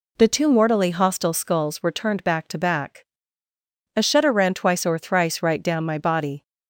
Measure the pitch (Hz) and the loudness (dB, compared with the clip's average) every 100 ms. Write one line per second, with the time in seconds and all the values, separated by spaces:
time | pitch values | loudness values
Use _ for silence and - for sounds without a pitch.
0 | _ - 226 - 302 240 226 220 180 170 | _ 2 2 4 2 4 4 2 0 2
1 | 190 - 170 165 - 170 151 - 170 - | 0 0 -4 -4 -2 -2 -2 -2 -4 -2
2 | 214 202 180 160 - 160 180 160 135 - | -4 -2 -2 -4 -6 -4 -2 -2 -6 -14
3 | _ _ _ _ _ _ _ _ _ - | _ _ _ _ _ _ _ _ _ -2
4 | 214 294 302 214 185 185 190 180 180 160 | 2 2 4 2 0 0 0 0 -2 -4
5 | - 185 165 - 165 156 175 165 160 156 | -2 0 0 -2 -2 -2 -2 -4 -4 -2
6 | 170 165 147 143 _ _ | -2 -2 -4 -10 _ _